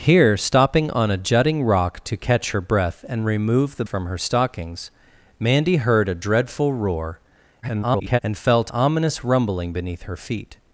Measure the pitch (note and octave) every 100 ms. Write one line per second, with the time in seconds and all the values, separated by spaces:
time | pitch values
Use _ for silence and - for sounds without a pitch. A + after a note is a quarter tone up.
0 | - F3+ A#2+ G2+ - C3+ C3+ D#3+ D#3 B2+
1 | G#2+ F#2+ F#2 A#2 C#3 D#3 A#2+ F#2+ F2 -
2 | - G#2 - A#2+ - G#2 F#2 G#2 F2 -
3 | - A#2+ A2 G#2+ G#2+ B2 C#3 - A2 G2
4 | F2+ F2+ - B2 B2+ - E2 E2+ - _
5 | _ _ _ _ A2 C#3 D#3 F3 A#2 A2
6 | F#2+ F2 G2+ A2 B2 - D3 C3 G2+ E2
7 | D#2+ E2 _ _ _ _ - G#2+ A2 A2
8 | F#2+ B2 - G#2+ - A#2 A2+ A#2+ C3+ D#3+
9 | D#3+ - A#2+ B2+ A2 F2+ F2 F2 F2 F2
10 | - F2 - A2+ - - _